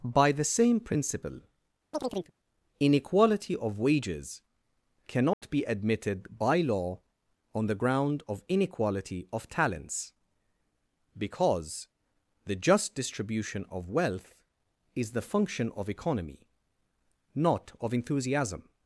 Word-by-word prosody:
By 140 +4 +6
the 150 +1 -1
same 230 +10 +5
principle, 150 -8 -3 1.4
inequality 195 - +5
of 105 -2 -4
wages 115 - 0 0.7
cannot - - +1
be 145 -1 +1
admitted 105 -2 -2
by 165 +8 +4
law 95 - 0 0.6
on 110 0 0
the 105 -2 -1
ground 135 +5 +1
of 105 -2 -6
inequality 105 - -1
of 115 0 -7
talents; - - -1 1.0
because 80 -3 -1 0.6
the 100 - -2
just 205 - +4
distribution 110 -6 -4
of 90 0 -9
wealth 90 0 -1 0.6
is 120 -4 -3
the 115 -2 -2
function 195 - 0
of 105 0 -5
economy, 90 - -4 0.9
not - - +1
of 120 0 -4
enthusiasm. 130 - -1
120 Hz, 105 wpm, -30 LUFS, 100-145 Hz, 1.4 s, By